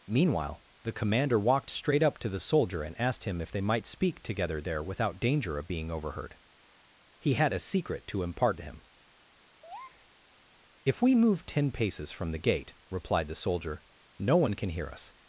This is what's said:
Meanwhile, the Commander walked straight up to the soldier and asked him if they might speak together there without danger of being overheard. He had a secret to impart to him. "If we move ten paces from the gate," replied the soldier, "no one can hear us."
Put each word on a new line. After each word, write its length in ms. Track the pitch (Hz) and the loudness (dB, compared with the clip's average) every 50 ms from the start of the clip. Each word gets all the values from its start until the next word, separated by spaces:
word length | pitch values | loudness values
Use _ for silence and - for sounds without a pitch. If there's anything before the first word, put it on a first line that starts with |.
| _ | _
Meanwhile, 560 | - 107 131 180 175 107 82 73 73 76 - - - - - - | 0 2 4 4 4 4 2 0 -2 -6 -10 -16 -20 -20 -10 -8
the 80 | 110 | -8
Commander 460 | - - 113 104 107 120 143 139 123 | -4 -2 0 2 2 2 2 4 2
walked 320 | 107 101 117 131 135 - - | 4 4 4 2 2 0 -2
straight 320 | - - - - 135 147 | -4 -2 0 0 2 4
up 160 | 160 151 - - | 2 2 0 0
to 100 | - 110 | -4 -4
the 100 | 95 92 | -2 -2
soldier 420 | - - - 156 120 90 92 82 | 0 4 4 4 4 2 0 -4
and 180 | 76 80 - - | -4 -6 -4 -2
asked 260 | 117 127 123 - - | -2 -2 0 -2 -4
him 140 | 107 90 87 | -4 -2 -4
if 120 | 82 - | -4 -4
they 100 | - 101 | -4 -2
might 240 | 98 104 113 120 - | 0 2 0 0 0
speak 380 | - - - 190 180 - - - | -4 -2 0 0 0 0 -4 -8
together 380 | - 101 95 90 80 80 76 | -6 -2 -2 -2 -2 -2 -4
there 200 | 76 90 80 76 | -2 -2 -4 -2
without 380 | 78 90 95 - 117 101 82 90 | -4 -4 -2 0 -2 -2 0 0
danger 380 | - 120 143 151 113 90 76 | 0 0 0 0 0 -2 -4
of 120 | 71 76 | -6 -4
being 240 | - 90 80 80 80 | -4 -4 -4 -4 -4
overheard. 460 | 82 80 76 76 - 78 - - - - - - - - - - - - - - - - - - - - | -4 -4 -4 -6 -6 -6 -10 -10 -14 -20 -20 -20 -20 -20 -20 -20 -20 -20 -20 -20 -20 -20 -20 -20 -20 -4
He 140 | - 156 127 | 0 0 2
had 200 | 110 156 135 110 | 2 2 2 2
a 60 | 90 | 0
secret 480 | - - - 190 170 - 85 71 - - | 0 0 0 0 -2 -2 -6 -6 -6 -6
to 140 | - 98 87 | -4 -2 -2
impart 340 | 87 85 - 123 113 95 | -2 0 2 2 2 2
to 60 | 80 80 | 0 -8
him. 200 | 69 - 73 - - - - - - - - - - - - - - - - - 659 719 932 1047 1077 - - - - - - - - - - - - - - - - - - - | -14 -14 -16 -20 -20 -20 -20 -20 -20 -20 -20 -20 -20 -20 -20 -20 -20 -20 -20 -18 -14 -14 -14 -14 -16 -20 -20 -20 -20 -20 -20 -20 -20 -20 -20 -20 -20 -20 -20 -20 -20 -20 -4 -2
"If 160 | 139 127 - | -2 0 4
we 120 | 240 254 262 | 4 4 6
move 300 | 233 226 226 202 165 - | 6 6 6 4 2 -2
ten 260 | - - 151 143 139 | -2 0 0 0 0
paces 400 | - - 113 98 - - 76 - | 0 0 0 0 0 -2 -4 -8
from 200 | - - 90 82 | -6 -4 -4 -4
the 80 | 78 80 | -4 0
gate," 360 | - 120 95 71 - - - - - - | 2 2 0 0 -2 -10 -18 -20 -12 -8
replied 400 | 92 90 - - 101 85 80 76 | -8 -8 -2 0 0 0 2 0
the 60 | 80 | -4
soldier, 480 | - - 101 87 85 78 80 76 - - - - - - - - - | -2 0 0 0 0 -2 -6 -8 -8 -12 -20 -20 -20 -20 -20 -10 -4
"no 200 | 95 110 147 180 | 2 4 4 4
one 160 | 156 113 98 | 4 2 0
can 160 | - - 92 | -2 -2 -4
hear 180 | 80 85 76 67 | -2 -4 -6 -6
us." 240 | - - - - - - - | -6 -8 -8 -8 -8 -16 -20